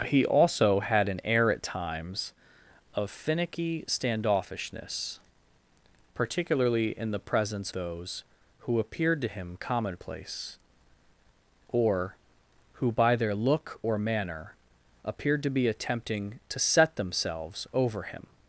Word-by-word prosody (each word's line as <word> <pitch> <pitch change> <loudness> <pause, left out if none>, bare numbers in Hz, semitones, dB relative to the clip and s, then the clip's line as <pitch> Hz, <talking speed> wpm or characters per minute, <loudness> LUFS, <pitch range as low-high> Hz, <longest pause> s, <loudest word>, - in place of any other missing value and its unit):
He 135 -2 +5
also 105 - +6
had 105 -1 +3
an 95 -2 -3
air 115 0 +5
at - - -3
times 85 +2 -5 0.6
of 105 -1 -1
finicky 165 +2 -2
standoffishness, 110 -5 -1 1.0
particularly 125 -10 +1
in 110 0 -3
the 100 - -2
presence 100 -2 -1
those 85 0 -6 0.4
who 120 -1 0
appeared 160 +8 +1
to 120 - 0
him 90 -4 -9
commonplace 110 -7 -5 1.1
or 100 -6 +1 0.6
who 120 - +2
by 115 +2 +5
their 110 -3 0
look 140 +9 0
or 110 -1 +1
manner 105 -7 -3 0.5
appeared 145 0 0
to 140 - 0
be 130 -2 +2
attempting 110 -2 -3
to 135 - -5
set 160 +4 +6
themselves 85 -4 -3
over 120 -7 +1
him. - - -11
110 Hz, 115 wpm, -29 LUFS, 100-125 Hz, 1.1 s, also